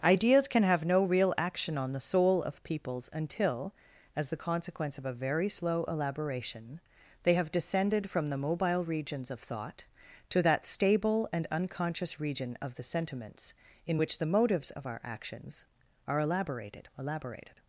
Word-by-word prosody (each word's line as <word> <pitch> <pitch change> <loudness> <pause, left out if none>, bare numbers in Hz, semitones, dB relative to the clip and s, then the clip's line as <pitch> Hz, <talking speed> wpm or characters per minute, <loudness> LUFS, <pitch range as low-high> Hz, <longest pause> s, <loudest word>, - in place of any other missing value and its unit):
Ideas 230 - +7
can 235 -4 +4
have 180 -4 +4
no 180 +3 +4
real 185 0 +4
action 165 -2 -1
on 130 -1 -3
the 135 - -4
soul 185 +5 +4
of 145 - -8
peoples 125 -6 -4
until, 185 +5 -1 0.4
as 150 -2 0
the 160 - -4
consequence 170 -3 -4
of 135 - -12
a 130 - -3
very 135 +9 -1
slow 170 -4 0
elaboration, 140 -4 -4 0.4
they 175 0 +6
have 175 -3 0
descended 195 +4 +3
from 170 -5 -1
the 140 -1 -3
mobile 175 +5 0
regions 150 -5 -4
of 130 -3 -8
thought 110 -2 -9 0.5
to 180 - +3
that 165 -3 +4
stable 215 +2 +4
and 165 -2 -2
unconscious 170 0 -1
region 135 -5 -4
of 135 -3 -7
the 125 - -9
sentiments 130 -7 -2 0.3
in 165 -1 -1
which 155 - +2
the 165 - -1
motives 195 - +2
of 140 - -12
our 115 -3 -7
actions - - -9 0.4
are 145 +2 0
elaborated 150 - -3
elaborated. 135 -5 -7
160 Hz, 165 wpm, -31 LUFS, 140-180 Hz, 0.5 s, Ideas